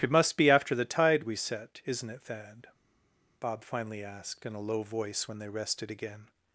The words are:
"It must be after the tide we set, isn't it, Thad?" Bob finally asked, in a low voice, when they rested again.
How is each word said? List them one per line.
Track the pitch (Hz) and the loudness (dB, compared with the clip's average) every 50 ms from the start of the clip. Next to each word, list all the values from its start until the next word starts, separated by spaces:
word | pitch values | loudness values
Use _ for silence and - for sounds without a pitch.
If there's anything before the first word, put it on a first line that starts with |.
| - | 2
"It | 120 | 6
must | 143 160 160 - - | 4 4 4 4 4
be | - 156 143 | 6 8 8
after | 139 143 - - 131 | 8 8 6 2 -2
the | 120 123 | -2 -2
tide | - - - 165 160 160 147 113 | 0 2 4 4 6 4 4 0
we | 113 110 | -4 -6
set, | - - - 120 104 113 - _ - _ | -6 -4 -6 -6 -8 -8 -14 _ -10 _
isn't | 139 127 113 123 110 | -6 -4 -4 -6 -10
it, | 117 135 | -12 -14
Thad?" | _ - 113 107 104 104 107 117 - - _ _ _ _ _ _ _ _ _ _ _ _ _ _ | _ -10 -10 -10 -10 -16 -20 -20 -20 -20 _ _ _ _ _ _ _ _ _ _ _ _ _ _
Bob | - 120 113 110 - | -6 -6 -4 -6 -8
finally | - 131 120 113 107 107 104 101 | -6 -6 -4 -4 -4 -8 -8 -10
asked, | 101 101 101 - - - - - | -10 -12 -12 -12 -12 -12 -10 -10
in | 120 107 | -10 -8
a | 104 | -6
low | 104 107 113 110 107 | -4 -2 -2 -2 -2
voice, | 104 113 113 107 104 101 - - | -2 -4 -4 -4 -2 -4 -6 -6
when | - 110 107 | -6 -8 -10
they | 107 | -10
rested | 104 101 110 107 - - - 113 107 | -8 -6 -6 -4 -4 -6 -6 -6 -10
again. | 110 104 117 107 104 107 107 _ _ _ _ _ | -8 -8 -8 -10 -10 -14 -20 _ _ _ _ _